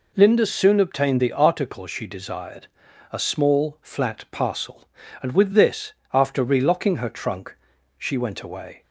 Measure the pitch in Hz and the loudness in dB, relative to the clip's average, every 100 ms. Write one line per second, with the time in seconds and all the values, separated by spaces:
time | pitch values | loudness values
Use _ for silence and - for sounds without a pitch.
0 | _ - 208 233 226 - 190 208 190 - | _ 4 6 6 0 4 4 4 0 0
1 | 143 131 123 - 156 - 135 - 92 - | 0 2 0 4 2 2 -6 -6 -10 -10
2 | 101 98 95 90 90 107 - _ _ - | -10 -10 -10 -10 -10 -14 -20 _ _ -20
3 | - - - - 143 143 151 - - - | -12 -8 -6 0 2 2 0 -8 -12 -4
4 | 123 - - - 120 - - - _ _ | -4 -4 -16 -4 -4 -4 -12 -14 _ _
5 | - - 127 143 202 196 147 - - _ | -20 -10 -2 0 4 4 4 2 -14 _
6 | _ 135 135 - 123 135 139 175 208 151 | _ 0 2 0 0 2 2 0 0 -2
7 | 120 - - 95 - - _ _ _ _ | -4 -6 -6 -6 -10 -20 _ _ _ _
8 | - 131 120 98 95 92 92 - _ | -6 -4 -4 -6 -12 -12 -14 -18 _